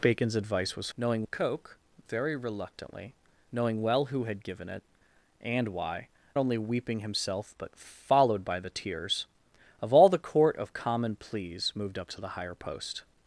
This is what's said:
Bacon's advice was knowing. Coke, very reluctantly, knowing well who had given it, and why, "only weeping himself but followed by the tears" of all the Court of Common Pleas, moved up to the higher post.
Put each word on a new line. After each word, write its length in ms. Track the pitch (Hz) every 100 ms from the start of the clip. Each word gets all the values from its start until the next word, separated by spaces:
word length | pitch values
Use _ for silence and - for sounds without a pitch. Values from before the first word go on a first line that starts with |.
Bacon's 340 | 123 113 117
advice 400 | 110 104 98 95
was 140 | - 104 -
knowing. 300 | 120 113 110
Coke, 460 | - 156 131 - - _ - -
very 300 | 113 147 147
reluctantly, 760 | 120 104 92 - - - 101 - _ _ _
knowing 300 | 120 117 110
well 240 | 110 127
who 200 | 147 135
had 180 | 113 101
given 260 | - 90 87
it, 140 | 95 _ _ _ _ _ _
and 280 | 117 123 110
why, 400 | 90 82 87 - _ _ 143
"only 180 | 131 117
weeping 440 | 110 120 120 113
himself 540 | 107 101 - 95 - -
but 180 | - -
followed 680 | - - - 139 131 104
by 160 | 95 90
the 100 | 92
tears" 560 | - 101 82 95 - - _ _ - - -
of 100 | 110
all 160 | 143 190
the 100 | 180
Court 400 | - 156 156 -
of 160 | 104
Common 420 | - 120 117 117
Pleas, 580 | 104 - 110 90 92 -
moved 220 | 104 101 95
up 120 | 87
to 120 | -
the 80 | 95
higher 260 | - 90
post. 480 | 87 - 71 - - - _